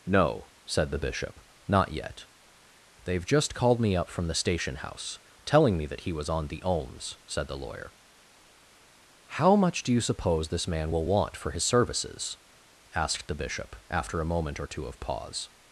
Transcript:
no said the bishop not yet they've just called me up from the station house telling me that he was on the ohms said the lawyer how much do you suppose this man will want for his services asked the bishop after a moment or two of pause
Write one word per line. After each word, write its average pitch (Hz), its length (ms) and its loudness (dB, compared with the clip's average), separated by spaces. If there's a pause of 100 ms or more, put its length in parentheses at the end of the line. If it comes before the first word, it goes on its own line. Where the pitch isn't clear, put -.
no 82 420 2 (180)
said 76 240 0
the 71 80 -2
bishop - 420 -4 (280)
not 98 240 4
yet - 340 -10 (760)
they've 90 220 -2
just - 280 2
called 123 260 4
me 107 160 4
up 85 140 0
from 90 160 -2
the 82 80 -2
station 80 440 0
house - 420 -10 (260)
telling 139 320 6
me 76 80 0
that - 160 -8
he 92 120 -4
was 76 140 -4
on 80 200 -2
the 78 180 -8
ohms 82 520 -2 (100)
said 71 200 -4
the 69 100 -8
lawyer 62 360 -10 (1300)
how 180 280 6
much 185 280 4
do 127 100 2
you 120 80 6
suppose 80 460 0
this 85 200 -2
man 80 240 -2
will 80 160 0
want 92 320 2
for - 140 -8
his - 140 -6
services - 760 0 (560)
asked - 320 -2
the 80 100 -4
bishop - 400 -8 (140)
after 82 320 -2
a 80 100 -2
moment 78 280 -2
or 73 80 -6
two 71 180 -8
of 64 140 -12
pause - 500 -8 (220)